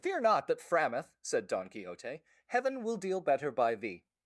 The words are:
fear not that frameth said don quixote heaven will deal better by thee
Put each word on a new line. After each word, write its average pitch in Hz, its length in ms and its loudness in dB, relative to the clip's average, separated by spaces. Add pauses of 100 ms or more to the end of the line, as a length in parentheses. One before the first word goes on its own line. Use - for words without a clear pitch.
fear 359 200 -2
not 214 260 4
that 160 120 0
frameth 147 600 0
said 117 240 0
don 92 240 -4
quixote 107 540 -12 (240)
heaven 262 340 0
will 226 160 -4
deal 185 240 -2
better 143 300 2
by 117 240 2
thee 98 320 -8 (180)